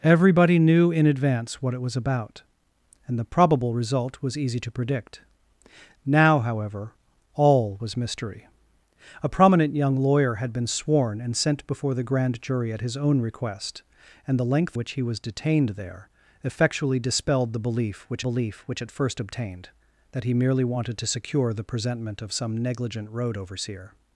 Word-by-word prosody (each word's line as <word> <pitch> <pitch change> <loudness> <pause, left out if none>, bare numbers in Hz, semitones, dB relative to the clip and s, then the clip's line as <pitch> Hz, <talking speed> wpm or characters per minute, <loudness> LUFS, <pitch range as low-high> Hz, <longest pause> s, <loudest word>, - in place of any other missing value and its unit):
Everybody 175 +1 +7
knew 165 +1 +7
in 160 -2 +3
advance 135 -6 +1
what 130 -2 -2
it 125 - -8
was 125 +1 -5
about, 125 -3 -4 0.6
and 120 -2 -4
the 115 - -3
probable 155 - +4
result 120 +2 -2
was 135 -3 -4
easy 130 -5 -3
to 120 0 -8
predict. 125 -1 -5 0.9
Now, 155 +1 +7
however, 105 -2 -5 0.4
all 130 -9 +4
was 110 -1 -7
mystery. 120 -3 -6 0.8
A - - 0
prominent 180 -6 +6
young 135 -2 +2
lawyer 135 -3 +3
had 120 +1 -6
been 120 -1 -3
sworn 125 -5 +1
and 120 -1 -6
sent 145 +2 0
before 140 -1 -3
the 130 0 -3
grand 130 -2 -1
jury 125 -4 -3
at 110 - -7
his 125 +2 -5
own 145 -1 +2
request, 110 -3 -6 0.4
and 130 -2 0
the 125 - 0
length 145 +1 0
which 120 0 -5
he 135 - -4
was 120 -4 -4
detained 140 +5 0
there 95 -1 -12 0.3
effectually 135 -1 +1
dispelled 125 0 0
the 120 - -5
belief 115 -3 -4
which 120 0 -6
belief 120 -4 -4
which 125 -1 -6
at 115 -3 -9
first 130 -2 -3
obtained, 100 -5 -9 0.4
that 130 -2 -6
he 125 - 0
merely 130 +1 +2
wanted 120 -2 -4
to 115 - -6
secure 120 +2 -1
the 115 +1 -7
presentment 115 -3 -6
of 105 -3 -10
some 110 -1 -3
negligent 115 -3 -5
road 120 -1 -4
overseer. 95 +1 -9
125 Hz, 170 wpm, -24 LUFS, 115-140 Hz, 0.9 s, Everybody